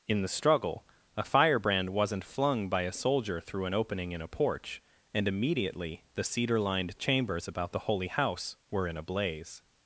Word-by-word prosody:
In 105 -2 +2
the 95 - -1
struggle, - - +2 0.3
a - - -1
firebrand 95 -3 +5
wasn't 105 -1 0
flung 130 -3 0
by 95 -1 +1
a 90 - -3
soldier 120 -10 0
through 95 +3 -5
an 90 - -2
opening 100 -5 -1
in 85 -2 -6
a 80 - -8
porch, - - -2 0.3
and 105 -1 +1
immediately 95 - -1
the - - -1
cedar 120 -1 +1
lined 95 -3 -1
chambers 125 -11 +1
about 90 -1 -4
the - - -2
holy 95 -4 -1
house - - -1
were 95 -3 -1
in 85 -2 -6
a 75 - -8
blaze. 90 -3 -4
95 Hz, 185 wpm, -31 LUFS, 90-110 Hz, 0.3 s, firebrand